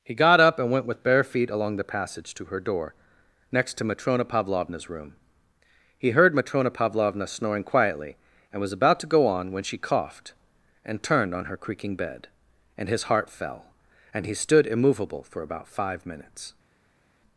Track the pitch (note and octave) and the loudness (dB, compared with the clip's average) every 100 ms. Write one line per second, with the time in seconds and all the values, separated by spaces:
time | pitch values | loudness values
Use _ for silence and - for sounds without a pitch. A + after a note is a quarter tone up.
0 | - A#2 D#3+ F3 D#3+ D#3+ B2 C3 A#2 A#2 | -10 2 6 8 6 4 0 0 -2 -2
1 | C3 C3 C3 B2+ A#2 G#2+ G#2+ G2+ - G#2 | 4 4 4 -2 -2 -2 -2 -4 -4 -6
2 | F#2 - - - F#2 F#2+ F2+ F#2 D#2 _ | -6 -10 -14 -16 -8 -6 -4 -4 -4 _
3 | _ _ _ _ _ B2 B2+ - A2+ G2+ | _ _ _ _ _ -2 -2 -4 -4 -4
4 | - B2 A#2 A2+ G2 F#2 E2+ E2 - E2 | -2 -2 0 -2 0 -2 -4 -10 -12 -12
5 | D2 D2 _ _ _ _ _ _ _ _ | -14 -20 _ _ _ _ _ _ _ _
6 | B2+ A#2+ F3+ C#3+ - C#3 B2+ - A2+ A2 | 2 6 6 4 0 0 0 0 0 2
7 | G#2 G2 F#2+ - G#2+ G#2 F#2+ C3+ G#2 D2+ | 0 0 -8 -4 -4 -4 2 2 2 0
8 | D2 - _ _ _ G#2 G2 F#2+ C#3+ F3+ | -10 -14 _ _ _ -6 -6 2 2 2
9 | D#3 D#3 B2+ F#2 F#2 F#2+ - - - C3 | 2 4 4 2 -4 -6 -6 -8 -2 -2
10 | D2 - - _ _ _ _ _ - G#2+ | -2 -12 -20 _ _ _ _ _ -10 -8
11 | - D3+ G2 F2 D#2 F#2 - G2+ G#2 F#2 | 0 0 0 -4 -8 -10 -8 -8 -8 -6
12 | E2+ B1+ - _ _ _ _ - G2+ A2+ | -6 -8 -20 _ _ _ _ -10 -2 -2
13 | - A2 - - D#2+ A#1 - _ _ _ | 2 0 0 -10 -10 -10 -18 _ _ _
14 | _ G#2+ G#2+ G#2 - D3+ C3 A2+ C#3 A#2+ | _ -8 -6 -6 4 4 4 2 2 2
15 | F#2+ D2 - F2+ D#2 E2 - - G2 F2+ | -4 -8 -12 -12 -10 -10 -8 -6 -4 -6
16 | F2+ D2+ - - - _ _ _ _ _ | -10 -14 -16 -18 -18 _ _ _ _ _
17 | _ _ _ | _ _ _